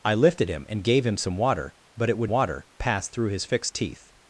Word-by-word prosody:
I 105 Hz, 0 st, +3 dB
lifted 165 Hz, -, +5 dB
him 75 Hz, -5 st, -6 dB
and 105 Hz, -2 st, -5 dB
gave 125 Hz, +5 st, +4 dB
him 110 Hz, -4 st, 0 dB
some 95 Hz, -2 st, -2 dB
water, -, -, 0 dB, 0.2 s
but 115 Hz, 0 st, 0 dB
it 115 Hz, -, +2 dB
would 115 Hz, -2 st, -2 dB
water -, -, 0 dB
pass 95 Hz, -1 st, 0 dB
through 115 Hz, +1 st, -2 dB
his 95 Hz, -2 st, -3 dB
fixed -, -, -1 dB
teeth. -, -, -6 dB
110 Hz, 235 wpm, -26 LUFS, 95-115 Hz, 0.2 s, lifted